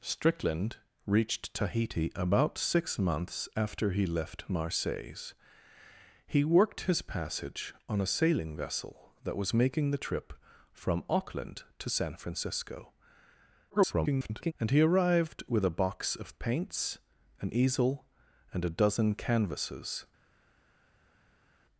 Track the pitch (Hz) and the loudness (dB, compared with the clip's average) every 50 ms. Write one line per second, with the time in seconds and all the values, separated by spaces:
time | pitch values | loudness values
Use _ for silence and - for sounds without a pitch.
0 | - - - - - 165 165 - - 85 80 80 92 113 - - _ _ _ _ | -6 -8 -8 2 2 2 2 2 0 0 0 0 -4 -4 -6 -10 _ _ _ _
1 | _ - 98 110 113 - - - - - _ - 110 85 78 113 117 - - 85 | _ 2 2 2 2 2 -4 -8 -8 -10 _ -4 -4 -2 0 -2 -2 0 0 0
2 | 80 - - - 92 90 95 113 147 - - - - - - 170 170 - - - | 0 0 0 -2 0 2 4 4 2 2 -2 -4 -4 0 0 0 0 0 -2 0
3 | 98 87 80 76 87 - - - - - _ 110 110 - - - 113 101 90 98 | 0 0 0 0 -4 -6 -8 -10 -10 -6 _ -2 -2 -2 -2 -2 -2 0 2 2
4 | 98 85 85 82 78 - - - - - 92 82 80 82 - - - 90 60 50 | 0 2 2 -2 -2 -4 -8 -14 -6 -4 -2 -2 -2 -2 -2 -2 -2 -2 -4 -4
5 | 55 58 80 - - - - _ _ - - - - - - - - - - - | -8 -12 -12 -12 -14 -14 -16 _ _ -20 -20 -20 -20 -20 -20 -20 -20 -20 -20 -20
6 | - - - _ _ - - 143 143 156 165 175 214 - - - - - 175 - | -20 -20 -20 _ _ 0 2 2 4 6 6 6 6 4 0 -6 -2 0 0 0
7 | - - - 92 80 76 - - - 69 - - - - - - _ - 110 101 | -2 -4 -4 -4 -4 -4 -6 -6 -6 -6 -6 -8 -10 -10 -12 -16 _ -2 0 0
8 | 95 - - - 160 165 165 110 80 80 76 82 - - - - - - - - | 0 0 0 2 2 2 2 0 -2 -4 -4 -6 -6 -4 -6 -8 -8 -10 -14 -16
9 | - - _ _ - 95 - 98 101 - - 117 123 131 - 156 147 143 143 139 | -20 -20 _ _ -6 -4 -2 -2 -2 2 2 4 4 4 2 0 0 0 -2 -4
10 | - - - 73 - _ - - _ - - - - _ _ - - 92 87 85 | -2 -2 -4 -4 -4 _ -16 -16 _ -20 -20 -20 -20 _ _ -4 0 0 0 0
11 | - - 156 185 - - - 71 58 - - - - - _ _ - - - - | 0 0 0 0 0 -2 -6 -6 -6 -6 -10 -14 -16 -18 _ _ -8 -6 -2 -2
12 | 90 78 80 - - 87 85 - - 90 - - - - - - - - _ _ | -2 -4 -4 -8 -8 -8 -6 -6 -6 -6 -6 -6 -8 -8 -12 -12 -12 -18 _ _
13 | _ _ - - - - _ _ - _ _ _ _ _ - 208 196 - - 85 | _ _ -20 -20 -20 -20 _ _ -20 _ _ _ _ _ 4 4 4 4 4 2
14 | 80 156 139 135 131 - 104 - - 127 - _ 113 110 131 147 156 160 175 190 | 2 4 2 0 0 -4 -6 -4 -4 -4 -2 _ 0 2 4 6 6 6 6 4
15 | 180 180 175 170 165 160 - - - - 117 107 95 90 82 - 95 92 95 _ | 4 4 4 2 2 0 -6 -16 -4 0 2 2 2 2 2 2 0 0 0 _
16 | - - - - 107 - - _ - 117 120 156 180 - - - - - - - | -6 -6 -6 -6 -10 -12 -8 _ -2 0 0 0 -2 -4 -6 -6 -6 -6 -6 -10
17 | _ _ _ _ _ _ _ _ - 95 - 120 127 131 131 - 123 127 139 139 | _ _ _ _ _ _ _ _ -6 -2 2 2 2 4 4 2 2 2 0 -2
18 | _ _ _ _ _ _ _ _ _ - - 92 85 85 82 - 104 104 - - | _ _ _ _ _ _ _ _ _ -6 -4 0 0 0 4 4 4 4 6 4
19 | 110 107 101 - - - 120 113 107 87 76 - - - 67 69 - - - - | 2 2 2 0 0 0 2 2 2 0 -2 -6 -6 -8 -8 -8 -8 -8 -10 -10
20 | - _ _ _ _ _ _ _ _ _ _ _ _ _ _ _ _ _ _ _ | -12 _ _ _ _ _ _ _ _ _ _ _ _ _ _ _ _ _ _ _
21 | _ _ _ _ _ _ _ _ _ _ _ _ _ _ _ | _ _ _ _ _ _ _ _ _ _ _ _ _ _ _